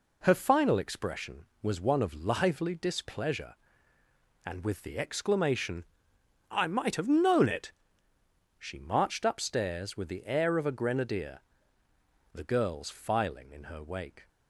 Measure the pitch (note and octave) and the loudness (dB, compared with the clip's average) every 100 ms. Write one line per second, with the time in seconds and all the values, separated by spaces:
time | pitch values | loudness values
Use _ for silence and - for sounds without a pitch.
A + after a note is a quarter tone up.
0 | _ _ - F3+ - C#4+ C#4 G#2+ - - | _ _ 4 4 6 6 6 2 0 -6
1 | F2+ D2+ - C2 - _ G#2 F2+ G2+ C#3+ | -6 -6 -10 -14 -20 _ -4 0 2 2
2 | G2 D2+ F2 A#2+ F#3+ D3 E3+ F3 F3+ - | 0 -2 -2 2 2 2 -4 -2 -4 -4
3 | - - C#3 C3 - - _ _ _ _ | -8 -4 -4 -4 -8 -18 _ _ _ _
4 | _ _ _ _ - F2+ F#2+ G2 - D2 | _ _ _ _ -10 -4 -4 -4 -6 -6
5 | D3+ - - G3+ D#3 B2 - E2+ - _ | -6 -4 0 2 2 0 -2 -8 -10 _
6 | _ _ _ _ _ - E3+ G#3+ C#4 - | _ _ _ _ _ -2 0 0 -2 -2
7 | A3+ D4+ F#4 F4 C3+ E2 - _ _ _ | 4 6 6 6 4 2 -6 _ _ _
8 | _ _ _ _ _ _ - C#2 D2 A#2 | _ _ _ _ _ _ -14 -12 0 0
9 | - - A3+ - - B2+ F#2+ F2 G#2 - | 0 0 -2 -2 -2 0 0 -2 -6 -6
10 | E2+ F#2 G2+ C#3+ E3 E3 D3 C3 A#2+ B2+ | -6 -6 -2 2 4 2 0 0 0 0
11 | A#2+ G2+ D2 C2+ _ _ _ _ _ _ | 0 -2 -4 -10 _ _ _ _ _ _
12 | _ _ _ D#2 D2+ B2 G#2 D2+ D2 - | _ _ _ -14 0 2 2 -2 -10 -10
13 | - A2+ G2 C2+ C2+ D2 C#2+ D#2+ D2+ F#2 | 0 2 2 -4 -16 -16 -14 -12 -8 -8
14 | D2+ - - _ | -8 -14 -20 _